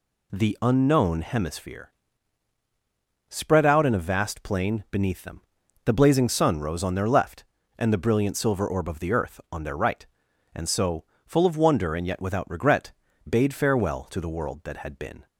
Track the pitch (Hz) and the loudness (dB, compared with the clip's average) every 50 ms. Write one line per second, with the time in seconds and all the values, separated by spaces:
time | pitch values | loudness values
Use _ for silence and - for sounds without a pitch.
0 | _ _ _ _ _ _ - 92 113 107 - - 117 120 127 131 131 135 156 156 | _ _ _ _ _ _ -2 0 0 0 0 0 0 2 2 4 4 4 4 4
1 | 110 87 82 82 80 - - 117 92 76 - - - - 62 - - _ _ _ | 4 2 0 -2 -4 -4 -4 -2 -2 -4 -6 -10 -14 -16 -16 -16 -18 _ _ _
2 | _ _ _ _ _ _ _ _ _ _ _ _ _ _ _ _ _ _ _ _ | _ _ _ _ _ _ _ _ _ _ _ _ _ _ _ _ _ _ _ _
3 | _ _ _ _ _ _ - - - - 156 156 151 147 143 156 151 135 113 92 | _ _ _ _ _ _ -12 -12 0 4 4 6 6 6 4 4 4 4 2 0
4 | 80 87 95 95 107 - - - _ - 107 92 92 101 113 110 101 _ - 101 | 0 0 -2 -2 -2 -4 -6 -14 _ -4 -4 -2 0 -2 -2 -4 -6 _ -2 0
5 | 98 95 87 - - 90 90 - _ _ _ _ _ _ _ _ _ - 113 113 | 0 0 -2 -4 -10 -16 -16 -18 _ _ _ _ _ _ _ _ _ 0 4 6
6 | 139 143 139 135 127 110 - - 170 135 87 76 73 76 82 85 98 92 90 95 | 6 6 6 4 2 0 2 2 2 2 2 0 -2 -4 -4 -2 -2 -2 0 0
7 | 101 110 135 135 - - - - - _ _ _ _ _ _ - 117 113 107 92 | 0 2 2 2 2 0 -8 -20 -20 _ _ _ _ _ _ -2 0 0 0 2
8 | 78 117 110 107 104 98 - - - 117 101 90 101 - 92 92 85 87 80 78 | 2 2 2 2 0 0 -4 -2 -2 -2 0 0 -2 -2 -2 -4 -4 -4 -6 -6
9 | 90 87 117 120 - - - - _ _ - 82 76 73 69 76 107 117 - _ | -4 -2 -2 -2 -2 -4 -12 -20 _ _ -10 -8 -8 -8 -4 -2 -2 -2 -2 _
10 | - _ _ _ _ _ _ _ _ _ _ - 85 - - - 101 90 82 80 | -16 _ _ _ _ _ _ _ _ _ _ -10 -6 -4 -2 -2 -2 -2 -2 -6
11 | _ _ _ _ _ _ - 165 180 185 156 151 160 160 151 123 90 80 78 85 | _ _ _ _ _ _ 0 2 2 2 2 4 4 4 4 2 0 -2 -2 -4
12 | 90 87 - - 92 92 95 92 - - - 82 85 143 135 90 - - _ _ | -4 -4 -6 -4 -6 -4 -4 -4 -6 -6 -8 0 2 2 2 2 0 -10 _ _
13 | _ _ _ _ _ - - 117 131 143 135 - 147 139 135 123 104 82 69 65 | _ _ _ _ _ -2 0 2 2 0 0 0 0 0 2 2 0 0 -2 -6
14 | 65 - - 95 82 82 80 82 78 71 65 73 _ 76 71 - - 76 71 _ | -10 -8 -8 -6 -6 -4 -6 -6 -6 -6 -8 -10 _ -12 -12 -10 -12 -14 -12 _
15 | 76 - - 80 - _ _ | -12 -12 -12 -16 -20 _ _